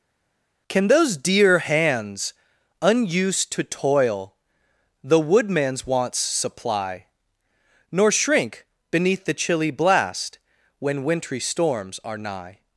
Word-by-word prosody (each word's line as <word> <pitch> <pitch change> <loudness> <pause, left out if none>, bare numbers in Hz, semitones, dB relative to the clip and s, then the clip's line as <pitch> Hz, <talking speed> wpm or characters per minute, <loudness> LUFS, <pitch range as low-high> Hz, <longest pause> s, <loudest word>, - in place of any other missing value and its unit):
Can 195 0 +1
those 295 - +5
dear 185 +4 +5
hands, 125 -12 -1 0.5
unused 190 -4 +1
to 170 - -2
toil, 105 -11 -1 0.7
The 160 +4 +4
woodman's 150 -5 +1
wants 125 -1 -1
supply, 95 -2 -3 0.8
Nor 205 +5 +3
shrink 300 +8 +1 0.2
beneath 185 +3 0
the 155 - -1
chilly 155 0 -1
blast 160 - +1 0.4
When 140 0 -4
wintry 160 -5 -3
storms 125 - -2
are 110 -1 -8
nigh? 95 -3 -12
155 Hz, 105 wpm, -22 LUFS, 115-185 Hz, 0.8 s, those